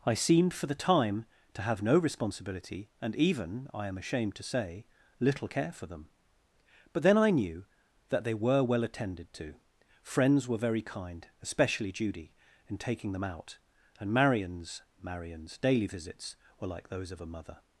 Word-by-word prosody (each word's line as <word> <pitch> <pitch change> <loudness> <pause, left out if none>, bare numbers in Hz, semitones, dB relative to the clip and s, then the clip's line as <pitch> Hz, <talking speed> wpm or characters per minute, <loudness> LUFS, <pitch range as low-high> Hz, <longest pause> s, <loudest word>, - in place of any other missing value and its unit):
I 120 - +2
seemed 170 - +5
for - - -3
the 145 -3 -3
time 115 - +3 0.3
to - - -8
have 100 - -2
no 145 +11 +7
responsibility, 100 - -5
and 115 -2 -4
even, 135 - 0
I 105 -2 -6
am 95 -1 -7
ashamed 110 0 -2
to - - -13
say, 110 -5 -4 0.3
little 140 +3 +1
care 140 +4 -3
for 170 - -12
them. 75 +1 -15 0.8
But 170 - -3
then 200 +4 +9
I 220 0 +7
knew 95 - 0 0.4
that - - 0
they 115 -1 -1
were 125 +5 +3
well 120 -1 +2
attended 95 -7 -7
to: 75 -3 -11 0.5
friends 135 0 +4
were 120 -2 0
very 115 -1 0
kind 90 -6 -11 0.2
especially 95 - +1
Judy 95 -6 -5 0.3
in 100 - -8
taking 115 -4 -4
them 95 0 -5
out; 90 -5 -9 0.4
and 100 0 -5
Marion's 100 -10 +2 0.2
Marion's 85 -3 -11
daily 130 -5 +3
visits 100 -3 -10 0.2
were - - -6
like - - -10
those 95 -1 -8
of 90 - -12
a 85 - -11
mother. 80 -2 -14
105 Hz, 170 wpm, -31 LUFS, 90-130 Hz, 0.8 s, then